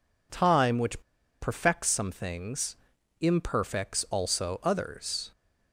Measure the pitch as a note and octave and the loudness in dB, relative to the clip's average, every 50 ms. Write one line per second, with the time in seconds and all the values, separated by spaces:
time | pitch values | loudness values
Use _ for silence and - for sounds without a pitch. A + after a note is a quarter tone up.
0 | _ _ _ _ _ _ - - F3+ F3+ E3+ D3 B2+ A#2+ A#2+ A#2+ A#2 A2+ - - | _ _ _ _ _ _ -2 2 4 6 6 6 6 4 2 2 0 -2 -4 -8
1 | _ _ _ _ _ _ _ _ - - A#2+ - - E3+ E3+ - - - - - | _ _ _ _ _ _ _ _ -4 -4 -4 4 2 2 2 4 0 0 0 0
2 | G2+ F#2+ - - - F2+ F2 F2 F2+ G#2 B2+ - - - - _ _ _ _ _ | -2 -4 -4 -6 -6 -6 -6 -6 -8 -8 -6 -6 -6 -6 -8 _ _ _ _ _
3 | _ _ _ _ D#3 E3 F3 F3 - - - A2+ F#2+ - - G2+ G2 - - - | _ _ _ _ 2 2 2 2 0 0 -2 -2 -2 0 -2 -4 -4 -2 -4 -6
4 | - - - G2 F#2 - - - F#2+ F2 F#2 - - E3 G3+ F3+ - - - - | -4 -2 -2 -2 0 0 0 0 0 -4 -4 -2 0 0 0 0 -2 -6 -10 -10
5 | - - - - - - _ _ _ _ _ _ _ _ | -8 -6 -6 -6 -6 -10 _ _ _ _ _ _ _ _